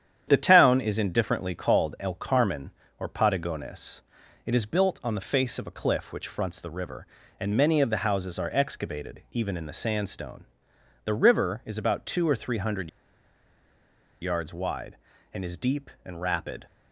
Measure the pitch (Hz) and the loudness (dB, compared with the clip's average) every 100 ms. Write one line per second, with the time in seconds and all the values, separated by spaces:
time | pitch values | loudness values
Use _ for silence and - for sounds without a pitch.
0 | _ _ - 139 - 185 139 127 110 104 | _ _ 2 4 8 10 10 6 2 0
1 | 101 87 110 - 92 87 - 104 80 - | 2 0 0 -2 -2 -2 2 2 2 -2
2 | 95 90 - 131 107 73 67 _ _ _ | -6 -4 0 2 2 -2 -8 _ _ _
3 | - - 107 95 85 80 64 - - - | -10 2 2 2 -2 -6 -6 -6 -8 -8
4 | _ - - - - 120 104 170 190 - | _ -20 -20 -12 -2 0 0 0 0 0
5 | 123 104 - 139 131 - 101 - 131 82 | -6 -4 -2 0 0 -2 -6 -4 0 0
6 | - 80 - - 92 - 85 85 85 58 | -2 -10 -8 -4 -4 -4 -8 -8 -8 -10
7 | - - - _ 101 107 151 156 131 107 | -16 -20 -20 _ -2 2 4 4 2 0
8 | 110 98 90 87 85 117 139 - 87 76 | 0 0 -2 -4 -2 0 0 -4 -4 -6
9 | 65 - _ 120 101 90 78 - 113 107 | -8 -14 _ -4 -2 -4 -4 -4 -2 0
10 | 98 - 69 - - _ _ _ _ _ | -2 -4 -8 -10 -20 _ _ _ _ _
11 | - 107 208 190 92 110 - 104 110 104 | -4 4 4 4 0 -2 -6 -2 0 -2
12 | - - 165 127 - 113 107 98 82 _ | -2 -2 0 0 -2 -2 -2 -4 -6 _
13 | _ _ _ _ _ _ _ _ _ _ | _ _ _ _ _ _ _ _ _ _
14 | _ _ 90 87 80 85 92 69 53 - | _ _ -2 -2 -4 -6 -4 -4 -10 -16
15 | _ _ _ 98 90 87 123 143 - - | _ _ _ -6 -6 -2 -2 -2 -6 -18
16 | - 85 90 85 82 60 - _ _ | -14 -6 -2 -2 -4 -12 -14 _ _